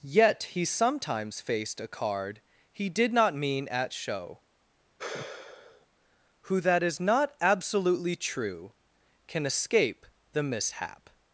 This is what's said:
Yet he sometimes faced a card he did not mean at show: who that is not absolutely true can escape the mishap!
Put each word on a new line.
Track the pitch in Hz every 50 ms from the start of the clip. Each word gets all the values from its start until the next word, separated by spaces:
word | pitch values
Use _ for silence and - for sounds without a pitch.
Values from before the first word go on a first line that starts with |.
Yet | - 139 143 202 226 214 - - -
he | - - 180 170
sometimes | 160 - - 226 247 294 277 - 151 123 110 107 107 - -
faced | - - 120 107 107 - - -
a | 101
card | - - - 120 107 101 98 98 101 104 110 _ _ _ _ _ _
he | _ - 202 190
did | 160 220 233 247 233
not | 240 220 202 151
mean | 139 147 143 139 135 139
at | - - 123 131 -
show: | - - - - 107 98 87 87 - _ _ _ _ _ _ _ _ _ _ _ _ _ - - - - - - - - - - - - - - - _ _ _ _ _ _ _ _ _ _ _ _ _
who | _ - 190 190
that | 160 180 175 175
is | 170 175 - -
not | 180 196 226 262 294 277 - _
absolutely | 170 185 208 190 - - - 202 185 180 180 - 175 175 175
true | - - - - 135 117 101 92 82 87 104 _ _ _ _ _ _ _ _ _ _ _
can | - - 160 147
escape | 135 - - - - - 220 160 113 - _ - - _ _ _ _
the | _ 151
mishap! | 147 139 123 107 - - - - 92 - - - _ - _ _ _ _